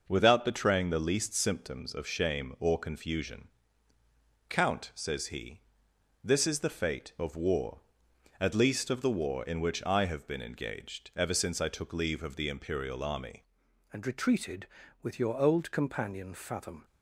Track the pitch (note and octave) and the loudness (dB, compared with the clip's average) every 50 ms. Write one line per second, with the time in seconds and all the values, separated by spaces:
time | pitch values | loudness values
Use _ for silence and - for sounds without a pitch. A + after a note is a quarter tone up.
0 | _ - F2+ F#2+ G2 A2+ A#2+ A#2+ - - - - - G#2 G2 F#2 F2+ F2 E2+ D#2+ | _ 2 4 8 10 10 10 8 4 -2 -4 2 4 4 4 6 4 2 0 0
1 | D#2 E2 F#2 G#2+ - - - - - A2 F#2 - - - C2+ B1+ B1 - - - | 2 2 0 0 0 -2 -2 0 0 0 0 -2 -6 -10 -10 -10 -10 -8 -8 -8
2 | D2+ - - - F2+ E2 D2 C#2+ C2+ B1 - _ D#2+ E2 E2 D#2 - D#2 D#2 - | -6 -6 -2 0 0 2 2 -2 -4 -8 -8 _ 2 2 2 2 0 -6 -8 -6
3 | - D#2+ D#2+ D#2+ C#2 C2 - - - - _ _ _ _ _ _ _ _ _ _ | -4 -4 -2 -2 -4 -6 -10 -14 -18 -20 _ _ _ _ _ _ _ _ _ _
4 | _ _ _ _ _ _ _ _ _ _ - - F3+ C#3 E2+ - - - - - | _ _ _ _ _ _ _ _ _ _ 2 2 2 2 2 -2 -8 -12 -10 -8
5 | - E2 D2+ C2+ - - - C2+ A1+ A#1+ C2+ - _ _ _ _ _ _ _ _ | -4 -2 -2 -2 -4 -6 -8 -8 -8 -10 -16 -18 _ _ _ _ _ _ _ _
6 | _ _ _ _ - G2+ C3+ C#3+ - D#3+ D3+ D3 - D#3 - - F2+ E2 C#2+ - | _ _ _ _ 0 2 2 2 4 0 0 0 -2 -4 -2 0 0 0 0 -2
7 | - - _ - E2+ D#2 - D#2+ E2 F#2 F#2 D2 B1 G#1 - - _ _ _ _ | -8 -14 _ -6 -6 -4 -2 0 2 4 4 2 2 -4 -8 -12 _ _ _ _
8 | _ _ _ _ _ - _ - F#2+ F#2+ - G#2+ A#2+ C3+ C3 - - - C3 B2 | _ _ _ _ _ -20 _ 0 0 2 4 4 4 4 4 0 -2 -2 -2 0
9 | B2+ C3 A2+ F2 D#2 C#2 C2 C2 - - E2+ E2 E2 E2+ E2 - - - F#2+ G2+ | 2 0 2 2 0 0 -2 -4 -4 -2 -2 0 0 0 0 -2 0 2 2 4
10 | G2+ F2 D#2+ C#2+ - - C#2+ C2 A#1+ A#1 B1 - B1+ A1 G#1+ - - - - - | 4 2 -2 -6 -6 -8 -8 -8 -8 -10 -8 -8 -8 -8 -8 -8 -10 -12 -14 -14
11 | _ - _ E2+ F2+ E2+ F2+ - - F2+ E2+ - E2+ D#2 - - E2 - - E2+ | _ -10 _ -2 0 2 2 0 0 -2 -2 -2 -2 -2 -2 -6 -8 -6 -2 0
12 | E2+ D#2+ D#2 C#2+ D#2+ D2+ C2 D2+ D2+ C#2+ C#2+ C2+ - - D#2 C#2 C2+ C2 B1+ B1+ | 0 0 0 -2 -4 -8 -6 -4 -4 -4 -4 -6 -6 -6 -4 -4 -4 -4 -6 -4
13 | C#2+ D2 D2 C2+ B1+ - - - _ _ _ _ _ _ _ _ _ _ - A2 | -4 -4 -4 -4 -6 -10 -14 -16 _ _ _ _ _ _ _ _ _ _ -12 -6
14 | G#2 C3 B2 - - B3 B3 - - - - F#2+ - _ - - - - _ _ | -6 -6 -6 0 2 2 2 2 0 -6 -10 -10 -12 _ -20 -20 -20 -20 _ _
15 | - A#2+ - - B2 A2 A#2 C3+ C#3 D3+ D#3+ E3+ D#3 - - D#3+ C#3+ C3 - - | -8 -8 -2 0 0 0 2 4 4 4 4 4 0 -2 0 0 0 0 -2 -4
16 | A2+ G2+ G2 F#2+ F#2+ F#2 F2+ - - - A#2+ F#2+ - F2 E2+ D#2 - _ _ _ | -4 -4 -6 -8 -10 -10 -12 -12 -8 -6 -6 -6 -6 -10 -14 -14 -16 _ _ _